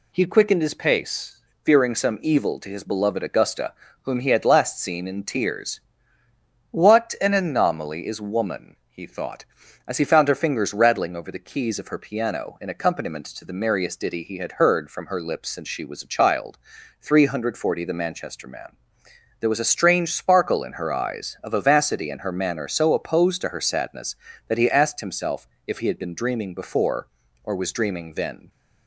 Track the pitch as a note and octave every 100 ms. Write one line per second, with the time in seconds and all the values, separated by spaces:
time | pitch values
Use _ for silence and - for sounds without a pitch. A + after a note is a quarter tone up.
0 | _ - F3+ A3 G#3 F#3 D#3 - D#3 G#2
1 | - - - _ _ _ - D3 B2 A#2
2 | B2 A2 D#3 D3 G2 C#2 G2 G2+ F2+ G2
3 | G2+ F#2 D#2 A2+ G2+ - - _ - _
4 | - B2 C3+ A2+ A#2 D3+ - - - F2
5 | F#2 G2 G2+ C#3 G2+ G#1 G1+ - _ _
6 | _ _ _ _ _ _ _ G3 F#3 A3+
7 | A#3 - G3 G3+ F3+ B2+ F2+ D#2+ D2+ D#2+
8 | F#2 G#2+ G#2 A2+ G2+ B1+ G1+ G1+ _ -
9 | E2+ - C#2 - - _ - _ - B2
10 | C#3+ D#3 C#3+ C3+ D#3+ B2 G2 G#2 A2+ G2+
11 | F2 F2 E2+ F2+ - C#3+ A#2+ G2+ F#2 E2+
12 | - G#2+ A2+ E2 G1+ - G2 F2 F3+ E3+
13 | G#2 D2+ D2 - E2 F2+ A2 G2+ F2+ -
14 | F#2 F2 E2 F#2 F2 - D#3 F2 D2+ -
15 | E2+ F#2+ E2 D#2 - - D#2+ - D2 D2
16 | - - A#2 C#2 G#1 _ _ - - _
17 | - D3+ C#3 B2+ A#2 A2+ G2+ E2+ E2+ E2+
18 | E2 D#2+ D2+ - B1+ A#1+ - _ _ _
19 | _ - _ _ A2+ G#2+ A2+ - F3 F3+
20 | E3+ - - F#3 - F2 B1+ - D#2+ C2+
21 | A1 G1+ - - A2+ G#2+ F#2+ D3 - G2+
22 | D#2 C#2+ F#2+ F2+ F#2+ D#2+ D2 - D#3+ B2+
23 | - E3 F3+ F3+ - E2+ - D#2+ B1+ B1+
24 | - - - - _ A#2 A#2 C#3 D3 -
25 | G2+ - F2 C#2+ _ _ - G#2 A2 F2
26 | F2 E2 A#2+ B2 G2 F2+ F2+ C#3 F2+ B1
27 | - _ _ _ - F#2+ F#2 - G#2+ F2
28 | E2 E2 D#2+ A1+ - _ _ _